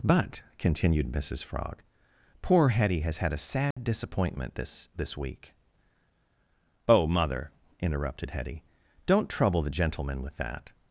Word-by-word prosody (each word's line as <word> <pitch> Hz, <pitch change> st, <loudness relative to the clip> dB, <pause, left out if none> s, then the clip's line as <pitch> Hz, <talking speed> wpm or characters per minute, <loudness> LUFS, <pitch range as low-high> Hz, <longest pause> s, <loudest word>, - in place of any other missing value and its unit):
"But," -, -, +3 dB, 0.2 s
continued 75 Hz, -5 st, +2 dB
Missus -, -, -1 dB
Frog, -, -, -8 dB, 0.6 s
"poor 170 Hz, -6 st, +6 dB
Hetty 105 Hz, -8 st, +2 dB
has 80 Hz, +1 st, -2 dB
had 80 Hz, -4 st, 0 dB
a 75 Hz, -, +2 dB
sad 140 Hz, -2 st, -1 dB
disappointment 95 Hz, -, -2 dB
this -, -, -6 dB
this -, -, -4 dB
week" 70 Hz, -3 st, -9 dB, 1.4 s
"Oh! 110 Hz, -8 st, +9 dB
mother," 80 Hz, -6 st, 0 dB, 0.3 s
interrupted 75 Hz, -6 st, -3 dB
Hetty, 80 Hz, -1 st, -7 dB, 0.4 s
"don't 200 Hz, +3 st, +5 dB
trouble 85 Hz, -4 st, +3 dB
the 75 Hz, -, -3 dB
gentleman 70 Hz, -3 st, -2 dB
with 70 Hz, +3 st, -10 dB
that. -, -, -7 dB
80 Hz, 130 wpm, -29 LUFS, 75-105 Hz, 1.4 s, Oh